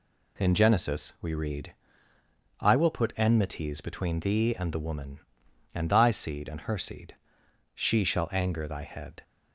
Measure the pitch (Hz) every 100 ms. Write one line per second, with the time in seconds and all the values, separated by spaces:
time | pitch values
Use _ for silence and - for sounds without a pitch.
0 | _ _ _ - 92 90 110 101 - 73
1 | - - 85 78 76 71 69 _ _ _
2 | _ _ _ _ _ _ 104 123 165 -
3 | 113 - 113 117 98 - 78 73 87 -
4 | 87 82 98 107 113 113 87 80 80 76
5 | 69 71 _ _ _ _ _ 87 82 104
6 | 120 110 - 73 71 76 - 104 - -
7 | 85 - _ _ _ _ _ - - 113
8 | 95 90 82 95 92 80 76 73 76 -
9 | 73 - _ _ _